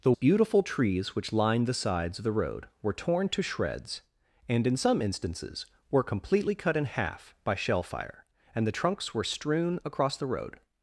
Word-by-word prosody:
The 130 - +7
beautiful 200 - +6
trees 100 - 0
which - - -3
lined 110 +2 +3
the 125 - 0
sides 85 -4 -1
of - - -8
the 110 -2 +1
road 110 - -2
were 105 - 0
torn 175 - 0
to 195 - +1
shreds - - -4 0.4
and, 120 0 +2
in 125 - +3
some 245 - +3
instances, 95 -4 -4 0.2
were 135 -2 +4
completely 195 - +1
cut 170 -5 0
in 150 - +2
half 130 - -4
by - - +2
shell - - +1
fire - - -9 0.3
and 110 -1 +1
the - - +2
trunks 175 - -1
were - - -1
strewn 170 +4 0
across 140 -2 0
the 140 - -4
road. 130 - -5
130 Hz, 190 wpm, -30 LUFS, 110-175 Hz, 0.4 s, The